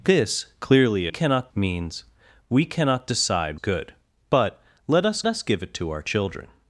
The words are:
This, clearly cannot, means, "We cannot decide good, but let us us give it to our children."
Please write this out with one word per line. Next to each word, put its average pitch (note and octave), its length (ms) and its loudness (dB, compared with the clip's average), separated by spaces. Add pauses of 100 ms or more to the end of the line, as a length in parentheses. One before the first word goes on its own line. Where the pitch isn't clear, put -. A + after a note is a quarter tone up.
This, E3 440 0 (120)
clearly A2+ 480 4
cannot, C3 460 -2
means, F2 520 -4 (420)
"We C3+ 160 4
cannot C#3 420 0
decide E2 540 -2
good, E2 380 -4 (380)
but A#2+ 300 2 (260)
let F3 180 2
us G#3+ 220 -2
us A3+ 160 -4
give F#2 220 -2
it - 120 -14
to E2 140 -6
our D2+ 120 -8
children." - 480 -4 (220)